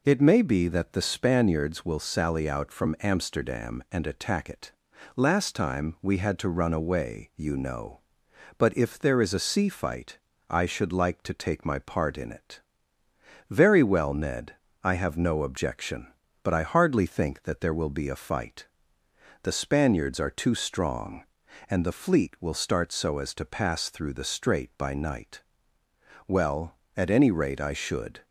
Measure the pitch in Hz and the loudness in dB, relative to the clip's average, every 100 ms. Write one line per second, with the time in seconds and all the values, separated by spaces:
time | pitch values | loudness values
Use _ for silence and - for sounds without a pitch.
0 | 143 135 143 226 208 92 87 85 82 92 | 4 6 8 6 4 2 4 0 -2 -4
1 | - - 123 127 110 78 73 82 87 78 | -4 0 2 4 4 2 0 -4 -4 -4
2 | - - 85 80 76 71 71 - 80 80 | -4 -2 0 0 -2 -4 -6 -4 -4 -2
3 | 101 95 - 78 62 60 57 58 - 90 | -2 -2 -2 -6 -4 -6 -8 -10 -6 -6
4 | 76 - - 90 - - - _ _ - | -4 -6 -4 -4 -4 -16 -18 _ _ -20
5 | - - 135 196 - - 78 67 78 85 | -12 0 2 2 -2 -2 -2 -2 -4 -4
6 | 95 98 104 92 98 85 82 80 80 90 | -2 0 0 -2 -2 0 0 0 0 -2
7 | 62 53 57 - 78 69 65 60 53 - | -2 -8 -14 -8 -4 -2 -4 -6 -10 -16
8 | _ _ _ - - - 113 - 120 - | _ _ _ -20 -20 0 2 2 -2 2
9 | 147 127 101 92 - - 202 - 69 62 | 2 4 2 0 0 0 0 -2 -6 -6
10 | - - _ _ _ 87 90 - 98 92 | -12 -20 _ _ _ 0 0 0 -2 2
11 | 90 87 - - - 78 82 69 - 92 | 0 -2 -10 -6 -4 -4 -4 -6 -4 -2
12 | 78 76 58 - _ - _ _ _ _ | -2 -4 -10 -12 _ -20 _ _ _ _
13 | _ _ - - _ 98 190 196 113 90 | _ _ -20 -20 _ 6 8 8 6 4
14 | 71 73 73 58 - - _ _ 92 90 | 2 0 -2 -4 -10 -18 _ _ -2 0
15 | 90 78 85 78 71 67 73 - - 58 | -2 0 0 0 -4 -4 -6 -6 -10 -10
16 | 57 _ _ _ - 82 80 165 175 120 | -12 _ _ _ -2 -2 2 2 4 2
17 | 87 - 78 67 - 78 85 80 78 71 | 0 0 -2 -4 -8 -4 -2 -2 -4 -4
18 | 71 67 - 71 55 - - _ _ _ | -6 -6 -6 -6 -6 -16 -20 _ _ _
19 | _ _ - - - - - 147 139 92 | _ _ -20 -8 -6 -6 0 4 4 4
20 | 69 65 69 - 127 117 - - 80 60 | 0 -2 -4 -2 -2 -2 -4 -2 -2 -2
21 | 53 - - _ _ - - 95 87 - | -8 -12 -18 _ _ -20 -2 0 0 -4
22 | - 180 87 - 85 78 - 90 87 - | 0 2 0 -6 -6 -6 -2 -2 -2 -4
23 | 85 71 67 - 76 - 95 82 - - | -4 -4 -6 -8 -10 -4 -2 -2 -8 -6
24 | 76 62 65 - 123 82 62 _ 69 69 | -6 -6 -8 -4 -2 -2 -4 _ -6 -4
25 | 78 62 53 - _ _ _ _ _ _ | -4 -6 -12 -20 _ _ _ _ _ _
26 | _ - - 95 78 73 82 _ _ - | _ -20 -2 0 2 -2 -6 _ _ -4
27 | 90 113 139 82 69 67 73 69 - 69 | 2 6 6 4 -2 -2 -6 -6 -6 -6
28 | 53 - _ | -6 -14 _